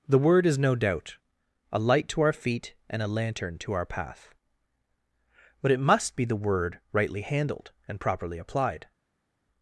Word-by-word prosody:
The 135 -2 +6
word 175 +6 +6
is 155 -5 +4
no 135 -2 +3
doubt" 105 -6 -2 0.5
a - - 0
light 125 +7 +3
to 160 - -1
our 155 0 +5
feet, 120 -6 -5 0.2
and 110 - -4
a 105 - -2
lantern 105 -5 -4
to - - -5
our - - -2
path.'' - - -10 1.3
But 135 - +3
it 130 - +4
must 205 +11 +4
be 125 - 0
the 115 -1 -1
word 95 -5 -2
rightly 100 +2 0
handled, 145 +4 -3 0.2
and 105 -1 -8
properly 85 -3 -3
applied. - - -3
120 Hz, 170 wpm, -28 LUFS, 100-145 Hz, 1.3 s, The